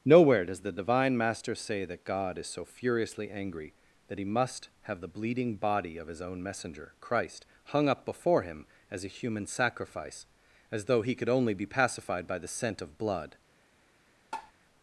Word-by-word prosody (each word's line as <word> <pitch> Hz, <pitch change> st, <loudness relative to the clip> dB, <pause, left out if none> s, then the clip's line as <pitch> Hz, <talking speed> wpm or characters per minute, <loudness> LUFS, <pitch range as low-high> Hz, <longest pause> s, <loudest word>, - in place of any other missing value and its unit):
Nowhere 145 Hz, -, +11 dB
does 90 Hz, 0 st, -7 dB
the 100 Hz, +1 st, -4 dB
Divine 130 Hz, +7 st, +3 dB
Master 115 Hz, 0 st, +1 dB
say 105 Hz, -3 st, -3 dB
that 90 Hz, -1 st, -11 dB
God 95 Hz, -2 st, -2 dB
is -, -, -7 dB
so -, -, -7 dB
furiously 115 Hz, -4 st, -1 dB
angry 95 Hz, -7 st, -8 dB, 0.3 s
that 100 Hz, -, -8 dB
he 100 Hz, -, -4 dB
must 125 Hz, +5 st, 0 dB
have 105 Hz, -3 st, -6 dB
the 95 Hz, -, -9 dB
bleeding 115 Hz, +5 st, -2 dB
body 100 Hz, -5 st, 0 dB
of 80 Hz, -2 st, -11 dB
his 85 Hz, +1 st, -9 dB
own 90 Hz, 0 st, -8 dB
messenger, 100 Hz, +1 st, -9 dB
Christ, -, -, -2 dB, 0.2 s
hung 145 Hz, 0 st, +3 dB
up 130 Hz, -, +2 dB
before 175 Hz, -2 st, +3 dB
Him 80 Hz, -6 st, -11 dB, 0.2 s
as 100 Hz, -1 st, -7 dB
a 95 Hz, -, -10 dB
human 110 Hz, -5 st, -4 dB
sacrifice, -, -, -2 dB, 0.5 s
as 110 Hz, -3 st, -4 dB
though 120 Hz, -2 st, +4 dB
He 125 Hz, +1 st, 0 dB
could 120 Hz, 0 st, -2 dB
only 125 Hz, -3 st, +4 dB
be 100 Hz, +1 st, -5 dB
pacified -, -, +1 dB
by -, -, -4 dB
the -, -, -11 dB
scent -, -, -3 dB
of -, -, -11 dB
blood! -, -, -3 dB
105 Hz, 180 wpm, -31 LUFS, 95-125 Hz, 0.5 s, Nowhere